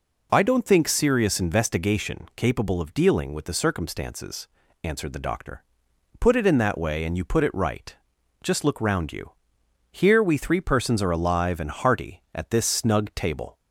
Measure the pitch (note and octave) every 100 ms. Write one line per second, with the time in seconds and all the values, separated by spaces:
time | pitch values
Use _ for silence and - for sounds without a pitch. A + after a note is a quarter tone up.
0 | _ _ _ C3+ G3+ B3+ - F#3 - -
1 | D3 B2+ G#2 - F2 G2+ A#2 G2 F#2+ G#2
2 | - - - - A#2 B2+ G2+ F2+ E2 -
3 | F#3 A2+ C#2 D2+ - E2+ D#3+ - E2+ -
4 | B1+ - G1+ - - _ _ _ E2 C#2+
5 | D2+ C2+ C2+ A1 - - _ _ _ _
6 | _ _ A3+ B3 G3+ C#3 G#2 - D#2+ D#2
7 | D#2+ F2 F2 D#3+ D3+ - E2 G#1+ - -
8 | _ _ _ _ - F#3 D3 - A2 F#2+
9 | D#2 G1+ G1+ _ _ _ _ _ _ -
10 | F#3 A3+ G3 D3 - F3 - C3+ - A2+
11 | F#2+ E2 F2 F2 F2 E2 D#2 - C3 A2
12 | A#1 - _ - - A#2 - - A2+ G#2+
13 | G#2 - F2+ C#2 A#1+ _ _